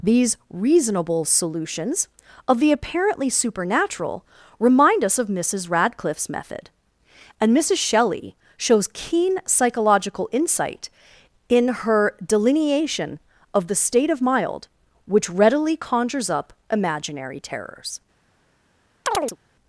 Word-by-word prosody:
These 235 +1 +3
"reasonable" 185 - +1
solutions 165 - 0 0.4
of 255 -2 +3
the 300 +2 +4
apparently 330 0 -1
supernatural 235 - -1 0.3
remind 285 - +5
us 195 +6 +2
of 240 -4 -2
Missus 180 -1 -3
Radcliffe's 175 +7 -1
method, - - -11 0.7
and 220 +1 +3
Missus 325 +7 +3
Shelley 235 -6 0 0.2
shows 220 -7 +2
keen 350 +3 -1
psychological 215 -6 +2
insight 305 +9 -1 0.6
in 245 0 +4
her 220 -4 +1
delineation 250 - 0 0.3
of 200 -4 0
the 205 - -3
state 245 - +3
of 320 -5 -1
mild 255 0 -1 0.4
which 205 0 +1
readily 275 - +3
conjures 245 - -3
up - - -4 0.2
imaginary 150 -9 -4
terrors. - - -10
230 Hz, 105 wpm, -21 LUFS, 190-280 Hz, 0.7 s, remind